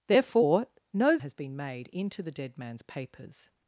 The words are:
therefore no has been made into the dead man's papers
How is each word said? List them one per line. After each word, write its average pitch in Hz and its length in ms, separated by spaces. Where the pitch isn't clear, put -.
therefore 226 600
no 277 240
has 139 180
been 135 220
made 131 320
into 190 340
the 165 80
dead 135 260
man's 117 260
papers - 680